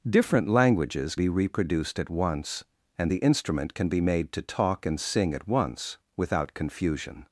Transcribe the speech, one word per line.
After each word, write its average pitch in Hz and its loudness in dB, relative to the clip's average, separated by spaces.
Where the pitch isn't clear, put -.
Different 127 4
languages 90 2
be 90 2
reproduced 87 0
at 76 -4
once, 82 -2
and 85 0
the 92 2
instrument 82 0
can 92 -2
be 87 2
made 85 2
to 80 -6
talk 95 -2
and 80 -2
sing 90 0
at 69 -10
once 78 -2
without 85 -2
confusion. 78 -4